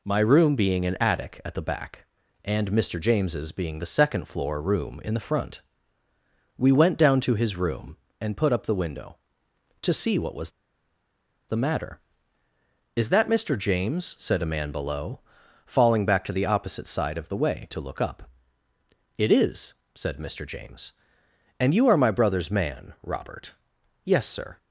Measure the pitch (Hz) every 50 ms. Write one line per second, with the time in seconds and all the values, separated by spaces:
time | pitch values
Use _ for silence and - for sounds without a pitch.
0 | _ 101 101 104 107 110 135 165 170 147 147 117 101 95 92 92 90 90 92 -
1 | 117 110 113 - 123 - - - - - - - 76 - - - - - - -
2 | _ _ _ _ _ _ _ _ - 98 107 107 107 98 98 101 87 - - 87
3 | 80 117 117 104 95 87 78 76 78 78 - - 90 80 78 78 80 - - -
4 | 151 143 - 92 78 - - 85 71 73 76 73 76 92 104 87 69 57 62 60
5 | - - 110 110 - - 151 139 82 - - - _ _ _ _ _ _ _ _
6 | _ _ _ _ _ _ _ _ _ _ _ - 127 135 135 135 156 185 175 -
7 | 160 139 135 135 - 127 120 101 117 110 95 87 90 85 67 - - 69 76 _
8 | _ _ _ _ 107 107 104 - 156 143 123 117 - - 107 92 87 80 73 -
9 | 52 - - _ _ _ _ _ _ _ _ _ _ _ _ _ - - 160 -
10 | - 226 214 131 82 71 - 78 82 - _ _ _ _ _ _ _ _ _ _
11 | _ _ _ _ _ _ _ _ _ _ 113 113 123 151 160 - - - - _
12 | _ _ _ _ _ _ _ _ _ _ _ _ _ _ _ _ _ _ _ 117
13 | 113 113 165 214 220 - 226 220 - - 143 104 - 101 92 90 92 107 147 180
14 | 175 - - - - - 104 87 85 80 80 76 76 73 69 73 71 71 73 71
15 | 73 98 131 - _ _ _ _ _ _ _ _ _ - - 135 120 117 117 110
16 | 101 95 98 95 - - 92 95 95 85 107 101 - 98 - - - - - -
17 | 80 76 78 82 80 _ 98 107 143 151 104 - 76 - - - 71 67 69 -
18 | 127 92 - - - - _ _ _ _ _ _ _ _ _ _ _ _ _ _
19 | _ _ _ - 107 113 180 269 - 85 - - - - - _ _ _ _ -
20 | - 85 71 71 78 - - - 76 69 - 62 52 - - - - - _ _
21 | _ _ _ _ _ _ _ _ _ _ _ _ 127 131 160 214 262 262 202 151
22 | 131 113 98 104 117 104 92 92 85 - 101 104 87 73 - - 50 - - _
23 | - - 82 - - - - - - - - _ _ _ _ _ _ _ _ _
24 | _ 185 190 139 117 - - - - - - _ _ _